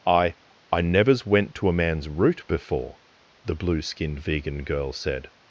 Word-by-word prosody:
"I 85 -1 +4 0.4
I 85 - +3
nevers 105 +9 +5
went 105 0 +3
to 100 - 0
a 90 - +3
man's 85 -3 0
root 75 - +2
before," - - -4 0.4
the - - -3
blue 85 -1 -1
skinned 75 -2 -5
Vegan 70 -2 -4
girl 70 0 -3
said. 65 - -5
85 Hz, 165 wpm, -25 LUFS, 75-90 Hz, 0.4 s, nevers